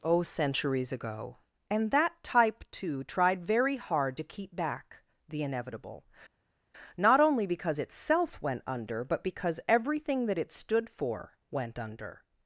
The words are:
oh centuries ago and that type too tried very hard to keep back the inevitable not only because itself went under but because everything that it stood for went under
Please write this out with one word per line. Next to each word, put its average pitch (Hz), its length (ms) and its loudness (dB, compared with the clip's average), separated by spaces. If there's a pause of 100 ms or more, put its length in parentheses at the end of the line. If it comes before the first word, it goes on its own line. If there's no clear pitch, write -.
oh 170 200 4
centuries 135 680 0
ago 113 460 -8 (320)
and 214 220 0
that 311 320 2
type 226 480 4
too 143 320 -4
tried 180 420 2
very 254 320 2
hard 139 400 0
to 151 80 -6
keep - 320 -12
back 151 480 -6 (240)
the 151 160 -6
inevitable 123 640 -6 (920)
not 220 220 6
only 285 280 4
because 170 340 -2
itself - 600 0
went 131 240 -2
under 117 380 -6
but 135 220 -2
because 170 420 -2
everything 262 600 0
that 190 120 0
it - 140 -4
stood 226 360 -2
for - 480 -6 (140)
went 120 300 -4
under 107 420 -10 (220)